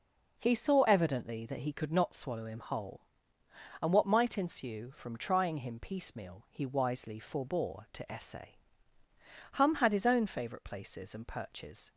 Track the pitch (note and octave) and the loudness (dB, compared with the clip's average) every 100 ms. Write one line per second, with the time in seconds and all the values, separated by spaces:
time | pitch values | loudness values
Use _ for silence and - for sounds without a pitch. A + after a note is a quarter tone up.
0 | _ _ _ _ A#3+ A#3+ - C#4 A#3 G3 | _ _ _ _ 2 4 6 6 8 6
1 | E3 C3 A2+ A2+ A2+ B2+ C#3+ - D3 E3 | 6 0 -2 -6 -6 -4 -4 -4 0 2
2 | F3 - - A2+ A2 A2+ - B2 G2 - | 2 -2 -6 -4 -6 -8 -4 -4 -4 -12
3 | _ _ _ _ _ - - - E3 F#3 | _ _ _ _ _ -20 -18 -4 4 4
4 | - G#3+ A#3+ - F3+ - B2+ A2 B2 - | 6 4 4 0 -2 -4 -6 -6 -8 -10
5 | B2 A#2 - F#3 F#3 D#3 B2 A#2 - F#3+ | -8 -6 0 2 2 -2 -6 -8 -8 -4
6 | - A#2+ F#2 E2+ - - C3+ C#3 B2+ B2 | -4 -6 -12 -14 -16 -6 -2 0 0 0
7 | - A2 - D3 C3 F3 G#2+ - G#2 - | -4 -8 -6 -4 -2 -2 -2 -4 -12 -12
8 | - - - - - - _ _ _ _ | -10 -8 -8 -12 -14 -20 _ _ _ _
9 | _ _ - - - - C#4+ D4+ A#3 G3+ | _ _ -20 -20 -12 4 4 6 4 4
10 | A#3+ B3 G#3+ - A#2+ A#2 - G2 G2 - | 4 4 2 -2 -6 -8 -10 -8 -8 -8
11 | F#2+ A2 A#2 B2 G2+ - - - - | -8 -8 -8 -8 -8 -10 -10 -6 -6